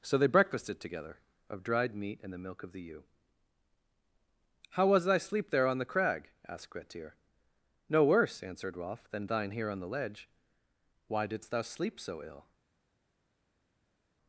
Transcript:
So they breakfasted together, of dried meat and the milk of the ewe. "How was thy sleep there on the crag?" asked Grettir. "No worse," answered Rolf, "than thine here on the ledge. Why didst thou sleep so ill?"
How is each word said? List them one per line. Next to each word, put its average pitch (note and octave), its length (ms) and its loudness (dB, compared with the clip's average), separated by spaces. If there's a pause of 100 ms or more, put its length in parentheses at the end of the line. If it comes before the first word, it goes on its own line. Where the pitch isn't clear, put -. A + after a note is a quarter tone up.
So - 160 0
they C3+ 100 6
breakfasted B2+ 520 2
together, E2 400 -10 (300)
of F#2+ 140 -8
dried A#2 320 0
meat G2+ 280 -6
and F#2+ 100 -10
the F2+ 60 -10
milk F#2 240 -10
of F#2 80 -14
the F#2 100 -12
ewe. D#2+ 220 -14 (1700)
"How F#3+ 160 4
was F#3+ 180 6
thy F#3 140 4
sleep - 320 -2
there C3 160 4
on C3 100 2
the B2+ 80 -2
crag?" B2 460 -2 (160)
asked - 240 -12
Grettir. E2 420 -10 (760)
"No D#3 160 6
worse," F3 380 4
answered F#2 360 -8
Rolf, F2+ 340 -8
"than G#2 160 -4
thine G#2 240 0
here A2 180 -4
on G2 100 -4
the F2+ 80 -6
ledge. G#2+ 400 -6 (800)
Why G#2+ 200 0
didst G#2 240 -6
thou A#2+ 100 0
sleep F3+ 380 -6
so E2 240 -6
ill?" D2 240 -14 (1800)